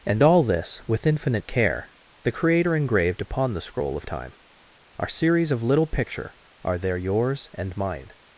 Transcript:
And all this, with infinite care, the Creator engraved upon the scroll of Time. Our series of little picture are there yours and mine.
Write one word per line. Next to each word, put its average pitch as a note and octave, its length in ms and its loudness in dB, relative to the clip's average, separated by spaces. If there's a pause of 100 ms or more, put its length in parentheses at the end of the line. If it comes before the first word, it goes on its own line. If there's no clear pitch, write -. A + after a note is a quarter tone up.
And G#2+ 180 2
all E3 200 8
this, F2 440 -2
with - 180 0
infinite D3 420 0
care, F2+ 460 0 (300)
the B2 80 0
Creator E3+ 440 2
engraved G#2 460 2
upon B2+ 320 -2
the E2+ 80 -4
scroll C#2+ 340 -4
of D2 120 -6
Time. C2 280 -8 (680)
Our - 100 -4
series E3 420 0
of A#2 120 0
little C#3+ 240 4
picture - 500 -4 (260)
are F2+ 160 0
there F#2 180 -2
yours A2 580 -2
and F#2 220 -6
mine. F#2+ 360 -6 (240)